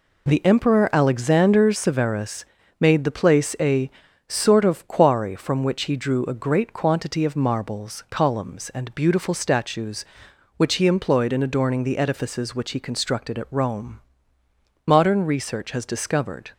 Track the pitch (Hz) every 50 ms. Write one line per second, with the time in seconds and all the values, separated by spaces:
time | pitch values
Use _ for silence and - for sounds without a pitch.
0 | _ _ _ _ _ 143 151 - - 180 208 233 - 247 220 214 214 - - 156
1 | 143 135 131 120 120 139 156 165 180 196 208 214 214 214 208 - - 180 143 131
2 | 123 113 110 107 107 - - - - _ _ _ _ _ _ _ 165 160 160 151
3 | 139 143 - - - 180 156 147 147 - - - 156 143 139 131 131 135 _ -
4 | _ _ _ _ _ _ - - - 220 214 214 208 190 160 - - _ - -
5 | 165 147 123 117 110 98 95 - - - 139 135 135 135 127 - - - 143 131
6 | - 139 131 127 123 - 127 113 - 139 147 190 226 - _ - - 160 160 165
7 | - 156 - 160 156 151 139 147 135 123 117 113 107 - 107 104 104 107 - -
8 | - _ - - 160 143 120 113 92 - - - - - - 131 127 117 - -
9 | 147 165 175 185 - - 175 - - - 143 120 113 - - 113 113 107 104 -
10 | - _ - - - - _ _ _ _ _ _ 165 147 - - 185 180 180 185
11 | - - 139 123 120 117 127 127 139 135 131 135 131 131 127 127 127 131 123 -
12 | 143 135 135 - 127 - - - 120 117 - 127 120 - - 127 - - 123 -
13 | - - 131 110 - - 113 117 - - 131 135 135 123 113 101 117 120 113 110
14 | _ _ _ _ _ _ _ _ _ _ _ _ _ _ _ _ _ - 156 156
15 | 165 190 202 202 185 156 147 135 - - - 107 - - - 127 - - 117 -
16 | - - - 147 120 107 85 64 - - _